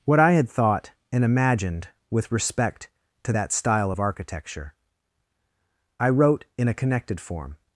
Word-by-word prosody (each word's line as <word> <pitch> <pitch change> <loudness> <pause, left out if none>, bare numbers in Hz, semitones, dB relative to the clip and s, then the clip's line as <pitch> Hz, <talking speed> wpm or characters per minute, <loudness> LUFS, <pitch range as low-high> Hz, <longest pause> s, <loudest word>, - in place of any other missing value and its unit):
What 150 +2 +4
I 160 +2 +8
had 150 -9 +3
thought 110 -5 0 0.2
and 125 0 +2
imagined 115 -8 +1 0.2
with 110 0 -2
respect 115 -3 -2 0.3
to - - -2
that - - -2
style 105 -3 +1
of 95 - -5
architecture, 80 -6 -7 1.2
I 125 +1 +2
wrote 145 +2 +4
in 120 -1 0
a 115 - +1
connected 125 -6 -3
form. 75 -4 -11
115 Hz, 145 wpm, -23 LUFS, 95-130 Hz, 1.2 s, I